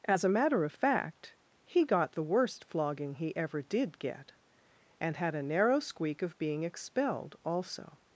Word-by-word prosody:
As 195 -4 +4
a 190 - +5
matter 230 - +4
of 150 - -2
fact, 275 - 0 0.3
he 350 -2 +4
got 175 - +3
the 160 - -2
worst 230 +10 +2
flogging 145 -3 -3
he 160 +1 -4
ever 155 -2 -2
did 210 - -2
get, - - -7 0.7
and 165 -1 -1
had 165 -1 -1
a 145 - -3
narrow 205 - +4
squeak 160 - -4
of 175 -2 -4
being 155 0 -2
expelled 255 +9 -3
also. 175 +3 -5
170 Hz, 170 wpm, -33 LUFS, 155-220 Hz, 0.7 s, a